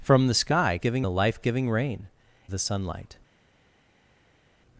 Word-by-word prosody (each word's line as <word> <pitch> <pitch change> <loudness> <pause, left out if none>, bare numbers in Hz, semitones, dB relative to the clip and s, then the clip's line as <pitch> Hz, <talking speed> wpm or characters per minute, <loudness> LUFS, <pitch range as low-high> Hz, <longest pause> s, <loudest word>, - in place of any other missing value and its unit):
From 130 -1 +5
the 125 - +2
sky 85 -4 +2
giving 125 +1 -1
the 95 - -2
life 100 +5 0
giving 125 0 -1
rain 110 -3 -2 0.4
the 95 0 -8
sunlight. 95 -3 -5
110 Hz, 125 wpm, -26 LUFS, 95-130 Hz, 0.4 s, From